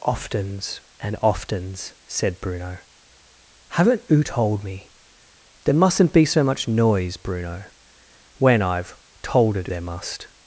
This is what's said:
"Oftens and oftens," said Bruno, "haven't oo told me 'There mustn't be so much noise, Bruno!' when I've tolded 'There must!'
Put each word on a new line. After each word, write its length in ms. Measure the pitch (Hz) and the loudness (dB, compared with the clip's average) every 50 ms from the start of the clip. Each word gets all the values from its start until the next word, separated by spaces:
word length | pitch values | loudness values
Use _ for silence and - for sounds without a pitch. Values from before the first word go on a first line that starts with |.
"Oftens 800 | - - 120 - - - - 107 98 98 98 98 - - - - - _ _ _ | -2 -2 -4 -4 -6 -6 -4 -4 -4 -4 -8 -10 -10 -10 -12 -14 -16 _ _ _
and 160 | - 104 104 - | -6 -6 -4 2
oftens," 720 | - 110 101 - - - 107 92 90 95 95 90 - - - _ _ | 2 2 2 0 -4 -6 -6 -6 -6 -8 -10 -12 -14 -16 -18 _ _
said 340 | - - - - 98 90 - | -10 -6 -2 -2 -2 -4 -4
Bruno, 380 | - 95 90 87 90 90 90 - - _ _ _ _ _ _ _ _ _ _ _ _ _ _ _ _ _ | -6 -6 -6 -6 -8 -10 -12 -14 -16 _ _ _ _ _ _ _ _ _ _ _ _ _ _ _ _ _
"haven't 340 | - - 180 226 247 - - - | 0 2 4 4 4 2 2 2
oo 120 | 151 147 151 | 2 2 2
told 400 | - - 127 113 107 107 101 101 | 0 -2 0 0 0 0 -2 -6
me 280 | 98 95 95 - _ _ _ _ _ _ _ _ _ _ _ _ _ _ _ _ | -8 -10 -12 -14 _ _ _ _ _ _ _ _ _ _ _ _ _ _ _ _
'There 120 | - 139 | 2 4
mustn't 380 | 156 185 185 - - 185 156 - | 4 4 4 6 4 4 6 6
be 120 | 170 156 | 4 4
so 180 | 147 - 160 139 | 6 2 2 2
much 240 | 135 135 - - | 2 0 -2 -4
noise, 500 | 120 110 113 117 113 104 95 92 90 87 | -2 2 4 4 4 4 2 -2 -4 -8
Bruno!' 480 | - _ - 92 87 87 85 85 92 98 - _ _ _ _ _ _ _ _ _ _ _ _ _ | -8 _ -6 -6 -6 -6 -8 -10 -12 -14 -16 _ _ _ _ _ _ _ _ _ _ _ _ _
when 240 | - 135 131 123 110 | 2 4 4 4 4
I've 340 | 98 90 90 90 90 - - - _ _ _ _ | 2 0 0 -2 -4 -8 -14 -20 _ _ _ _
tolded 480 | - - - 131 117 110 101 98 90 | -12 0 2 2 4 4 0 -2 -4
'There 140 | 98 90 87 | -4 -6 -6
must!' 480 | 87 85 85 87 - - - - - - _ _ _ | -6 -8 -8 -10 -10 -12 -12 -14 -16 -20 _ _ _